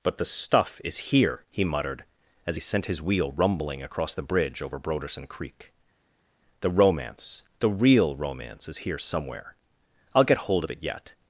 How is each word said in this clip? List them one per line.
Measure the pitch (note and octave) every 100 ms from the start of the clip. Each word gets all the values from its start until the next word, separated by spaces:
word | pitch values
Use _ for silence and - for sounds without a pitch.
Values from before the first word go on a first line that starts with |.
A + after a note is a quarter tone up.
"But | F#2 -
the |
stuff | F2 - - B2+ - -
is | - - -
HERE," | C#3 F#2 B1 _
he | -
muttered, | F#2 D2 C#2+ C2+ - _ _ _ -
as |
he | E2
sent | - G2+ -
his | E2+
wheel | D#2 G2 C#2+
rumbling | C#2 F#2 F2+ D2 C#2
across | C2+ - D#2+
the | -
bridge | C#2+ F#2 C#2+ B1+
over | C#2+ C#2
Broderson | - D2+ C#2+ - C#2+
Creek. | - C#2+ _ - _ _ _ _ _ _ _ _ _
"The | F#2+
romance, | F2+ G2 D#2+ A#1+ - - - _ _
the | A2
real | G2 B2+ B2+ D#2+ C#2
romance, | C#2+ B1+ A#1 A1 -
is | -
here | - D2+
somewhere. | - D#2+ C#2 - - _ _ _ _ _ _ C3
I'll |
get | C3+ C3+ -
hold | F#2
of | -
it | -
yet." | D2+ G1+ - _